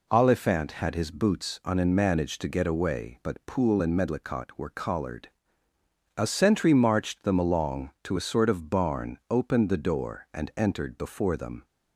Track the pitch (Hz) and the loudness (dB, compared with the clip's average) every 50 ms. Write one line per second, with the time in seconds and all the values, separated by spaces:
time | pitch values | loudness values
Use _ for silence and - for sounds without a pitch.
0 | _ _ 107 117 127 127 123 - - 117 95 80 76 73 - - - 82 65 82 | _ _ 4 6 6 6 4 4 2 0 0 0 -2 -4 -6 -4 -4 -2 -2 -2
1 | 82 80 82 76 110 107 87 - - - - - - - 92 92 90 90 90 98 | -4 -4 -4 0 0 0 0 0 -6 -12 -12 -10 -6 -2 0 2 2 4 4 4
2 | 101 98 87 80 73 67 - - - 76 - 92 90 85 80 80 90 82 71 58 | 2 2 2 0 -2 -4 -6 -8 -8 -4 -2 0 0 0 0 0 0 -2 -2 -4
3 | 55 58 62 _ _ 80 65 - _ - - 135 127 113 104 98 87 82 85 95 | -8 -12 -16 _ _ -8 -8 -8 _ -8 -2 0 2 2 2 2 2 2 2 0
4 | 92 85 78 71 _ - 69 64 60 - - - 71 78 _ - - 113 90 82 | 0 -2 -4 -8 _ -8 -8 -8 -8 -10 -12 -12 -12 -10 _ -8 -6 -4 -4 -4
5 | 69 64 60 57 - - _ _ _ _ _ _ _ _ _ _ _ _ _ _ | -4 -8 -10 -14 -16 -20 _ _ _ _ _ _ _ _ _ _ _ _ _ _
6 | _ _ _ - 104 - - - 185 202 214 - - 170 151 131 120 113 110 107 | _ _ _ -4 -4 -2 2 4 4 4 4 4 4 4 6 6 6 4 4 2
7 | - - - _ - 104 95 90 87 87 87 82 78 71 67 69 67 69 _ _ | 0 -4 -14 _ -2 0 2 2 2 2 2 0 0 -2 -4 -6 -8 -10 _ _
8 | _ - 98 85 - - - 117 113 113 104 87 80 76 - 95 90 80 71 64 | _ -6 -6 -4 -4 -2 0 2 2 2 0 -2 -4 -2 0 0 0 0 -2 -4
9 | 58 60 62 - _ _ 117 123 123 _ 135 117 110 87 98 80 - 92 80 69 | -6 -8 -10 -14 _ _ -2 -2 0 _ 2 2 2 2 0 -2 0 -2 -2 -2
10 | 62 57 55 - - _ - - 78 - _ - 110 101 87 - 76 65 60 - | -4 -6 -8 -12 -18 _ -10 -8 -8 -8 _ 0 0 0 0 -2 -6 -8 -8 -10
11 | 67 - - - 107 95 82 71 62 60 60 60 - _ _ _ _ _ _ | -12 -12 -6 -4 -2 -2 -2 -2 -6 -10 -12 -14 -16 _ _ _ _ _ _